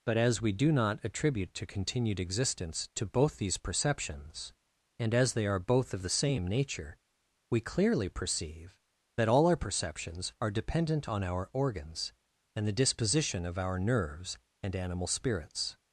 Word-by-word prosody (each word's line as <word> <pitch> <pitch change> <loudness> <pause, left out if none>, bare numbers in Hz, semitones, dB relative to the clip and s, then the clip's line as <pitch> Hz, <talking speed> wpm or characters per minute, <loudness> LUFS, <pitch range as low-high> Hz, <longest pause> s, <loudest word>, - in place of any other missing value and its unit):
But 115 -2 +2
as 115 -2 +4
we 110 -2 +2
do 140 +11 +4
not 110 -8 +2
attribute 110 - -1
to - - -6
continued 105 +1 -2
existence 95 - -1
to - - -1
both 130 - +2
these 95 -5 0
perceptions, 80 - -2 0.4
and 115 -1 -1
as 125 0 +5
they 110 -3 0
are 100 -1 +1
both 125 +8 +2
of 95 -2 -5
the 90 - -4
same 135 - +2
nature, 105 - -2 0.5
we 115 - +3
clearly 205 - +2
perceive, 85 +5 -4 0.4
that 115 -1 +3
all 140 +8 +8
our 175 -1 +6
perceptions 90 -3 -4
are 110 -2 0
dependent 155 +7 -1
on 100 -3 -1
our 90 +1 -3
organs, 100 - -2 0.4
and 110 - -2
the 105 - 0
disposition 125 - +3
of 90 +2 -6
our 95 0 -2
nerves 90 -4 -1 0.2
and 100 -1 -4
animal 90 -1 -4
spirits. - - -1
105 Hz, 160 wpm, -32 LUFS, 90-125 Hz, 0.5 s, all